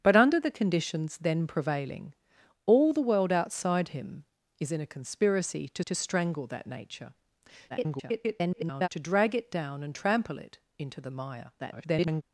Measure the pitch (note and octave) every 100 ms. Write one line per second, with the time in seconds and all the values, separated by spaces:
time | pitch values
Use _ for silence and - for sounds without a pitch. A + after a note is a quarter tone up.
0 | G3 G3+ C4 E4 D4+ - G3+ E3+ - D#3+
1 | D#3 - E3 E3 E3 - C#3+ C#3+ C3+ -
2 | - - _ _ _ _ - A#3+ D#4 D4+
3 | A#3+ G#3 F#3 F3+ - - F3+ F3+ F3 C#3
4 | C3 C#3+ - _ _ _ C#3+ D#3+ D3 C#3+
5 | B2+ - G#3 G3 F3 D#3 C#3 - F3+ F3+
6 | - F#3 E3+ D3+ B2 B2+ - B2+ A2+ -
7 | B2 _ _ _ - - - - D#3 C3+
8 | B2 - - - F3 F3+ E3 C3+ F3+ E3
9 | D3+ G3 G#3+ A3 - F3+ C#3+ C#3+ D3 C#3+
10 | G3 A3+ A3 C#3 - - _ - C#3 -
11 | C3 C3 C3+ A#2+ - _ C3 - D#3 D#3+
12 | E3 D#3 -